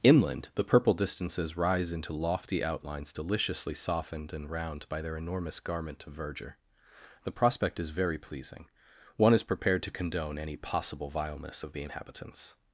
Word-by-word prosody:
Inland - - +8
the - - +2
purple - - +7
distances 85 -2 0
rise 90 0 +2
into 80 -1 -5
lofty 85 +4 -1
outlines 75 0 -4
deliciously 100 +8 +1
softened 75 -1 -2
and 75 -1 -7
round 80 -2 -5
by 80 0 -3
their 80 0 -5
enormous 85 0 -3
garment 80 -3 -6
of 75 - -13
verdure. 75 -1 -8 0.7
The - - -4
prospect - - +3
is 80 -2 -3
very 85 -1 0
pleasing. 70 -3 -10 0.5
One 110 +1 +9
is 115 - +6
prepared 95 -1 +1
to - - -1
condone 80 -4 -3
any 75 -1 -6
possible 75 - -1
vileness 75 -1 -3
of - - -9
the 70 - -5
inhabitants. 75 - -6
80 Hz, 160 wpm, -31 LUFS, 75-85 Hz, 0.7 s, One